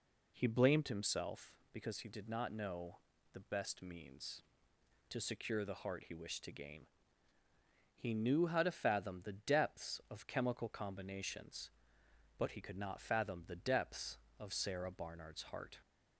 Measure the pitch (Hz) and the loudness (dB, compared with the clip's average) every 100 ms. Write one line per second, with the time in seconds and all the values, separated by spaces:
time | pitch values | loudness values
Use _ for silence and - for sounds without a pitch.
0 | _ _ _ - 123 113 131 151 147 104 | _ _ _ 2 2 8 10 8 4 0
1 | 104 87 87 - - - _ 107 110 104 | 2 0 0 -4 -10 -20 _ -6 -4 -6
2 | 107 107 104 117 110 110 104 87 87 - | -8 -8 -4 -2 -2 -2 -2 -2 -6 -10
3 | _ _ _ - - 101 95 - 90 87 | _ _ _ -14 -2 -2 -2 -6 -8 -8
4 | 73 67 - - _ _ _ _ _ _ | -12 -10 -8 -10 _ _ _ _ _ _
5 | _ 120 - 110 - 110 101 92 101 87 | _ -4 -2 -4 0 0 0 -2 -2 -4
6 | - 82 82 - - 69 71 76 - _ | -6 -8 -4 -6 -6 -8 -10 -12 -16 _
7 | _ _ _ _ _ _ _ _ _ _ | _ _ _ _ _ _ _ _ _ _
8 | 123 110 117 147 170 170 165 - 120 104 | 0 2 4 6 6 4 2 4 4 4
9 | 98 92 104 101 - 147 135 - - - | 0 -6 -6 -6 4 4 4 -2 -8 -8
10 | - 107 - 127 123 120 113 - 101 98 | -8 -12 -2 0 2 0 -6 -4 -4 -4
11 | 95 98 95 - - - - _ _ - | -6 -4 -4 -6 -8 -12 -12 _ _ -20
12 | - - - - 117 107 - 95 101 - | -20 -20 -20 -2 -2 -2 -8 -4 -4 -4
13 | - 113 101 90 82 87 - 127 87 - | 2 2 2 -4 -6 -4 2 2 2 -6
14 | - - - - 104 - - 92 92 90 | -8 -10 -18 -12 -6 -2 0 0 -2 -4
15 | 85 82 80 - - 95 - - _ _ | -6 -6 -10 -10 -6 -6 -6 -14 _ _
16 | _ | _